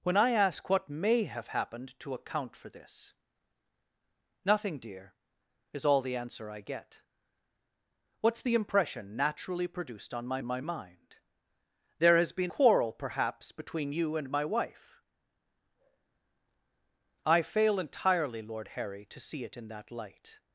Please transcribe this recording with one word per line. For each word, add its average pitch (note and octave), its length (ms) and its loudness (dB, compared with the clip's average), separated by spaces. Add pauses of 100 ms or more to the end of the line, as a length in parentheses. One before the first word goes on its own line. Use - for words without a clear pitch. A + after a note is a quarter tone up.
When F3+ 140 2
I A#3+ 140 6
ask G3+ 360 2
what F#3+ 220 2
may G3+ 360 2
have A#2 240 -8
happened A#2+ 500 -4
to C3+ 160 -4
account C3 400 -6
for - 140 -14
this - 440 -12 (1300)
'Nothing, F#3+ 360 2
dear,' F#2+ 340 -12 (600)
is C#3 120 -6
all C#3+ 160 6
the B2+ 140 -4
answer A#2+ 340 -6
I G#2+ 120 -10
get. - 420 -10 (1160)
What's A3+ 220 2
the A#3 140 2
impression D3+ 600 0
naturally E3+ 520 -2
produced C3+ 440 -8
on A#2+ 140 -4
my C3 180 -2
my B2 160 -2
mind? C3 600 -8 (800)
There E3+ 180 8
has E3+ 160 2
been F3+ 180 -2
quarrel F3 440 6
perhaps - 580 -2
between D3 420 -4
you D#3+ 220 0
and C#3+ 140 -4
my D3 160 0
wife." - 560 -4 (2250)
"I E3 160 6
fail G#3+ 380 2
entirely, D3+ 640 0
Lord A2 260 -8
Harry, G#2 360 -6
to - 140 -12
see C3+ 240 -4
it A2 140 -10
in A2+ 120 -12
that G#2+ 200 -12
light." - 500 -12 (140)